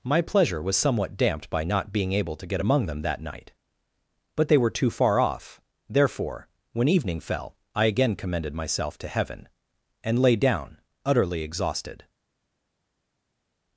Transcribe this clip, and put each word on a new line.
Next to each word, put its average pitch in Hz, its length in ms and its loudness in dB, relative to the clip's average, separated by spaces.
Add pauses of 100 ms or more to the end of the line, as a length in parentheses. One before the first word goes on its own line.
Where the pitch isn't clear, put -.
My 151 200 0
pleasure 117 400 0
was 95 160 -2
somewhat 104 400 0
damped 87 320 0
by 80 160 -2
not 98 260 -2
being 95 220 -2
able 85 240 -2
to 87 100 -12
get 87 140 -2
among 113 260 2
them 76 140 -4
that 78 200 -4
night. - 300 -12 (840)
But 160 100 2
they 151 100 6
were 120 140 4
too 120 200 0
far 110 280 4
off; 78 420 -4 (280)
therefore, 107 580 0 (240)
when 120 160 0
evening 117 320 2
fell, 73 380 -6 (180)
I 110 120 2
again 113 280 2
commended 85 400 -4
myself 80 440 -4
to 78 100 -10
Heaven, - 400 -6 (520)
and 117 200 0
lay 123 160 6
down, 98 420 -2 (260)
utterly 95 360 2
exhausted. 80 640 -6 (1700)